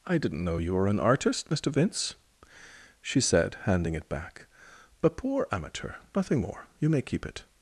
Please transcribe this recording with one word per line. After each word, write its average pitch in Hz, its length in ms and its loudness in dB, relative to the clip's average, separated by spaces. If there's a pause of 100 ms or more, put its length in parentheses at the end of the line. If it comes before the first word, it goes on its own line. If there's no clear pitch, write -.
'I 175 120 2
didn't 85 260 -2
know 85 160 0
you 85 160 0
were 95 140 4
an 104 120 2
artist, 135 520 2
Mister 147 220 0
Vince,' - 420 0 (880)
she - 180 0
said, - 440 2
handing 85 320 2
it 76 120 -8
back. - 380 -8 (560)
'A 165 80 4
poor 269 420 -2
amateur. - 440 -6 (180)
Nothing 185 260 0
more. - 280 -6 (100)
You 151 100 0
may 151 140 2
keep - 240 -4
it.' - 200 -10 (160)